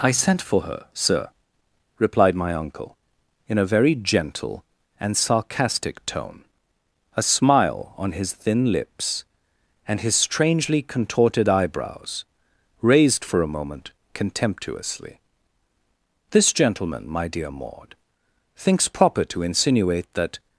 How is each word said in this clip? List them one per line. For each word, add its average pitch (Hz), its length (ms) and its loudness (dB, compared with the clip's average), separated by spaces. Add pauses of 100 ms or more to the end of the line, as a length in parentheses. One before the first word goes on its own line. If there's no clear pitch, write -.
'I 127 80 4
sent 185 300 2
for 92 220 0
her, - 300 -10
sir,' - 360 -2 (680)
replied 101 360 4
my 87 200 -2
uncle, 78 420 -10 (500)
in 107 100 0
a 98 80 2
very 113 280 4
gentle 92 720 -4 (340)
and 104 180 -4
sarcastic - 920 -2
tone, - 380 -10 (760)
a 110 40 0
smile 104 760 2
on 92 160 -4
his 95 180 -6
thin 117 400 0
lips, - 540 -6 (600)
and 104 140 -2
his 113 160 -2
strangely 156 680 0
contorted 117 680 2
eyebrows 90 760 -2 (580)
raised 135 440 4
for 90 160 0
a 76 120 -2
moment 73 380 -10 (220)
contemptuously. - 1040 -6 (1080)
'This - 240 4
gentleman, 85 520 0
my 82 220 -4
dear 80 240 -6
Maud, 65 440 -14 (600)
thinks - 320 2
proper 160 380 2
to - 160 -6
insinuate 87 720 0
that - 260 -4 (200)